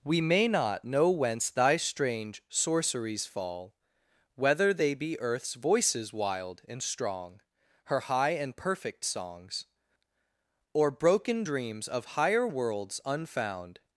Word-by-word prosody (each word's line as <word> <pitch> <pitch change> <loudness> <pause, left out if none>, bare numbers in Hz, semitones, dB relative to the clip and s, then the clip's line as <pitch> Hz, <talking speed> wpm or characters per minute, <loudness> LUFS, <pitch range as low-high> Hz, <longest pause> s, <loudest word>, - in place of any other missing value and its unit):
We 160 +3 +2
may 175 +7 +5
not 200 -7 0
know 140 +8 +4
whence 120 -9 0
thy 130 +4 +5
strange 115 -10 -2
sorceries 125 -11 +1
fall 90 +3 -8 0.6
Whether 150 +10 +4
they 145 -6 +1
be 155 +3 -5
Earth's 120 +1 -3
voices 120 - +2
wild 95 -4 -5
and 120 +2 -11
strong, 95 -4 -4 0.4
Her - - 0
high 130 +2 +2
and 145 -7 -4
perfect 190 +6 -4
songs. 90 0 -5 1.1
Or 150 -1 +4
broken 200 - +3
dreams 120 - -4
of 125 -2 -4
higher 220 +11 +3
worlds 110 - -3
unfound. 105 - -5
130 Hz, 125 wpm, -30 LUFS, 105-160 Hz, 1.1 s, may